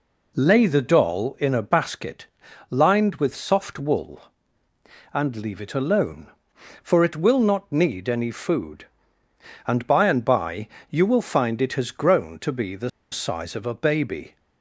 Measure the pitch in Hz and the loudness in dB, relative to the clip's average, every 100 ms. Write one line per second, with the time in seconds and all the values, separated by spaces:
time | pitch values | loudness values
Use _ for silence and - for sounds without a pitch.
0 | _ _ _ - 143 226 208 143 127 165 | _ _ _ 0 4 6 6 2 4 4
1 | 87 90 120 - 143 123 104 165 - - | 4 0 -4 -2 0 0 2 0 0 -10
2 | - - - _ - - - 127 160 208 | -12 -12 -20 _ -20 -20 -6 2 4 4
3 | 208 - 143 - - 190 - - 143 107 | 0 0 -4 -4 0 0 0 -10 -2 -2
4 | 71 71 - _ _ _ _ _ _ - | -2 -18 -20 _ _ _ _ _ _ -20
5 | _ 139 147 113 107 95 104 135 139 208 | _ -4 -4 -4 -8 -8 -8 -6 0 0
6 | 110 76 73 _ _ _ - - - 170 | 0 -6 -20 _ _ _ -20 -20 0 2
7 | 170 156 185 269 214 196 _ 147 170 92 | 2 2 2 4 2 0 _ 0 0 0
8 | 98 120 117 - - 156 78 76 - _ | -4 -2 -2 -6 -2 -2 -2 -14 -20 _
9 | _ _ _ _ - - - 120 - 147 | _ _ _ _ -20 -10 -2 -2 2 2
10 | 202 135 110 120 82 87 107 - - 147 | 4 2 2 0 0 -8 -12 -16 -6 0
11 | 196 247 - 147 120 113 131 - 120 - | 2 2 2 0 0 0 -2 -2 -6 -2
12 | 151 180 80 82 - 127 98 98 123 _ | 2 2 0 -8 -8 -6 -6 -6 -10 _
13 | _ - - 82 85 110 113 110 151 156 | _ -8 -6 -6 -6 -8 -8 -2 -2 0
14 | 127 80 - _ _ _ | -2 -6 -12 _ _ _